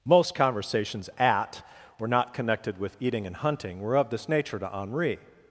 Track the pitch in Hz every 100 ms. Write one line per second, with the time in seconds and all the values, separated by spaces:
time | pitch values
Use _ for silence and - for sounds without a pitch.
0 | 131 175 170 - 135 110 98 113 104 110
1 | 92 - 127 104 - - - - - -
2 | 113 123 123 - 117 110 - 95 98 -
3 | 123 117 95 95 147 147 101 90 104 135
4 | 135 113 - 156 147 104 95 101 98 135
5 | 165 92 - - _